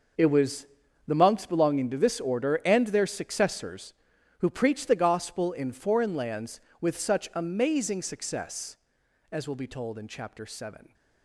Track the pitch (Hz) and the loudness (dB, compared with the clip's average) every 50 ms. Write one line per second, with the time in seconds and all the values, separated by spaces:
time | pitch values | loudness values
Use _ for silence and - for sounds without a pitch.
0 | _ _ _ - 165 151 143 143 139 131 - - - _ _ _ _ _ _ _ | _ _ _ 2 4 6 6 4 4 4 -2 -10 -14 _ _ _ _ _ _ _
1 | _ - 151 151 170 196 226 214 - - 180 160 156 151 143 139 131 120 131 135 | _ -2 4 6 6 6 6 2 -4 -4 2 4 4 4 4 2 0 -2 0 2
2 | 180 240 - - - 135 127 123 135 139 151 160 - 170 202 240 247 214 196 208 | 2 2 2 0 -2 -2 -2 0 0 0 -2 0 2 4 4 4 4 2 2 2
3 | 202 185 - - 160 - - - 208 180 - - - 92 87 98 - - _ _ | 2 0 -2 -8 -8 -8 0 0 0 0 0 -8 -10 -10 -12 -12 -16 -18 _ _
4 | _ _ _ _ _ _ _ _ - 170 - - 240 277 294 - - - 247 165 | _ _ _ _ _ _ _ _ -2 -2 2 2 2 2 2 0 2 2 2 4
5 | 175 175 170 175 - - - - 180 175 180 - 135 127 120 - - 196 214 233 | 4 2 2 2 -2 -6 -4 -2 -2 -2 -2 -4 -6 -6 -6 -6 -2 0 0 0
6 | 233 214 175 143 123 117 110 107 113 113 - - _ _ _ _ - 170 160 - | 0 0 -2 -4 -4 -4 -4 -6 -8 -10 -12 -18 _ _ _ _ -2 -2 -2 -2
7 | - - 202 180 - - - 170 170 170 180 202 247 311 311 285 214 202 202 185 | 0 0 0 0 0 -6 -6 -6 -4 -4 0 0 0 2 2 0 -2 -2 -4 -6
8 | 170 - 156 - - - - 120 85 - - - - - - _ _ _ _ _ | -6 -8 -10 -10 -8 -6 -6 -6 -6 -8 -10 -12 -12 -12 -16 _ _ _ _ _
9 | _ _ _ _ _ _ - 156 135 147 139 127 135 123 - 135 120 113 110 110 | _ _ _ _ _ _ -10 -8 -6 -6 -6 -6 -8 -10 -8 -8 -8 -8 -8 -10
10 | 107 107 - - 117 107 _ - 110 - - - 120 107 - - - - _ _ | -12 -12 -10 -12 -12 -12 _ -14 -14 -14 -12 -12 -12 -12 -12 -16 -20 -20 _ _
11 | _ _ _ _ | _ _ _ _